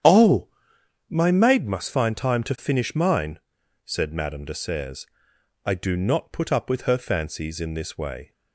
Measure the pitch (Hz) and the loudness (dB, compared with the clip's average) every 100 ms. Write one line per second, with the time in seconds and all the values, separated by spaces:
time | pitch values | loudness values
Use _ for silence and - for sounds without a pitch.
0 | 151 196 226 117 - _ _ _ _ _ | 8 8 8 4 0 _ _ _ _ _
1 | _ 160 170 185 233 262 113 95 - 135 | _ 0 2 4 4 4 0 -4 -2 0
2 | 113 110 127 120 113 131 - 131 117 151 | 0 0 -2 -2 -2 -4 -2 -2 -2 -2
3 | 180 127 78 82 _ _ _ _ - - | 0 0 -2 -10 _ _ _ _ -10 -4
4 | 78 80 76 73 73 76 - 78 67 67 | -2 -2 -4 -6 -10 -10 -6 -6 -6 -12
5 | - _ _ _ _ _ - 92 95 90 | -18 _ _ _ _ _ -6 -4 -2 -2
6 | 95 151 _ - - 131 - 127 - 123 | 0 -2 _ -8 -2 -2 -2 -4 0 -2
7 | - 90 78 - 78 78 80 80 78 - | 0 -2 -2 -6 -8 -6 -6 -6 -8 -8
8 | 73 64 - _ _ | -8 -8 -16 _ _